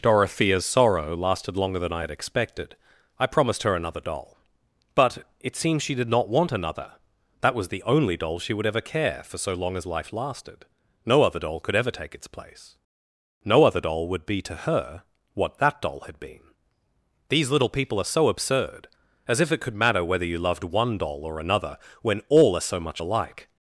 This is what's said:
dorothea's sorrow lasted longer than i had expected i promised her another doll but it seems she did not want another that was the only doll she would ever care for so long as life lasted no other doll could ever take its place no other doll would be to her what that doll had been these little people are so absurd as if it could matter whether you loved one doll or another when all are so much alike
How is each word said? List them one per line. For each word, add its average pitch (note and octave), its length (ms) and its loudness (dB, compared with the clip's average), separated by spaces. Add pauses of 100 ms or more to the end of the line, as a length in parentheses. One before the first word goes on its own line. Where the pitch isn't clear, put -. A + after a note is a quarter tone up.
dorothea's G2+ 640 4
sorrow F2+ 500 2
lasted F2+ 400 -2
longer F#2+ 240 -2
than E2+ 140 -4
i E2+ 100 -4
had D2+ 100 -8
expected - 640 -6 (440)
i C3 80 0
promised B2 360 0
her G2+ 120 2
another E2 260 -4
doll D2+ 360 -10 (580)
but B2+ 300 2 (160)
it - 140 -8
seems D#3+ 280 0
she C#3+ 120 -4
did B2 140 -2
not A#2 200 2
want D#3+ 220 2
another E2+ 420 -6 (480)
that B2+ 140 2
was F#2+ 140 -4
the F#2 140 -6
only A#2 340 2
doll E2 220 -4
she - 140 -6
would G#2 120 -2
ever G#2+ 160 0
care D3+ 420 -4
for - 140 -14
so F#2+ 160 -4
long F2+ 240 -4
as F2 80 -6
life E2 280 -6
lasted B2 520 -10 (400)
no C3 180 6
other F2 160 2
doll D#2+ 200 -6
could - 160 -4
ever A#2 160 0
take D#2+ 240 -12
its - 120 -18
place - 500 -20 (680)
no A#2+ 180 6
other F#2 180 4
doll E2 260 -4
would F2+ 180 -4
be G2+ 160 -4
to - 140 -12
her E2+ 480 -4 (300)
what F#2 260 -2
that C#3+ 220 2
doll C#2+ 200 -6
had - 180 -16
been - 220 -16 (880)
these C#3 220 2
little C3 180 2
people A#2 300 -2
are F#2 60 0
so D#3+ 240 2
absurd - 580 -2 (400)
as A#2 120 0
if C#3 120 2
it D#3+ 100 0
could A2 140 -8
matter G#2 280 2
whether F2 220 0
you E2+ 140 -4
loved F2 240 -2
one G#2 340 0
doll D2 280 -6
or D#2+ 140 -8
another E2+ 380 -2 (240)
when G#2 280 0
all C#3 280 8
are D#2+ 40 0
so - 180 -4
much D#2+ 200 -8
alike F#2 500 -4 (160)